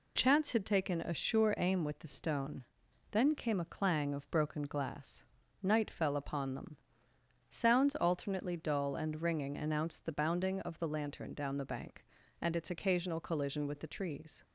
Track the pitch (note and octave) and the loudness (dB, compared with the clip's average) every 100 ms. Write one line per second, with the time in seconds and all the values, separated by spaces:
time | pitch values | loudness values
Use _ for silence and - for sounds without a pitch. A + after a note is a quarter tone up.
0 | _ - C4 D4 D4+ A3+ F#3+ G3+ F#3+ E3+ | _ 2 4 4 4 0 2 0 2 -2
1 | - E3 - A3 G#3+ - F3 F#3 D3+ - | -2 -2 0 2 2 2 2 2 0 -4
2 | D3 - E3 D3 C#3 D3 - _ _ _ | -6 -4 -2 -2 -2 -8 -12 _ _ _
3 | _ G#3 C4+ D4+ A#3+ G3 E3+ - G3 D#3 | _ 2 4 2 0 0 -2 -2 2 2
4 | C#3+ C#3+ - E3 D3+ D3+ C#3+ C#3+ C3 - | 2 -2 0 0 2 -2 -2 -2 -4 -6
5 | - - - _ _ _ F#3 A3+ G#3+ - | -10 -12 -16 _ _ _ 2 2 2 0
6 | D3+ C#3+ - D3 C3+ C3+ - D3 _ _ | 0 0 -2 -2 -2 -4 -8 -14 _ _
7 | _ _ _ _ _ - A#3 B3 C#4 - | _ _ _ _ _ 0 4 6 4 4
8 | F3 F3+ - F#3+ F3+ F3 D#3+ D3 C#3+ C#3 | 2 2 0 -2 -2 -2 0 2 2 0
9 | D#3 D3+ E3 D#3+ C#3 D3 D3+ D3+ E3 - | -2 0 0 0 -2 -2 0 0 0 -4
10 | - D3+ D#3 F3 F#3+ F#3+ - D#3+ D#3+ D3+ | -4 0 0 2 0 -2 -4 -4 -2 -2
11 | D3 - C3+ - C#3+ C#3 C3+ A#2+ - - | -4 -6 -8 -4 -2 -2 -2 -6 -6 -14
12 | _ - _ _ E3+ E3 - F3 G3 F3+ | _ -20 _ _ -2 -2 -4 -2 0 2
13 | F3 E3 - D#3 C#3+ D3 D3 D3 D#3 - | 0 -4 -2 -2 0 -2 -2 -4 -8 -6
14 | F#3 D3 D#3+ - _ | -6 -6 -10 -16 _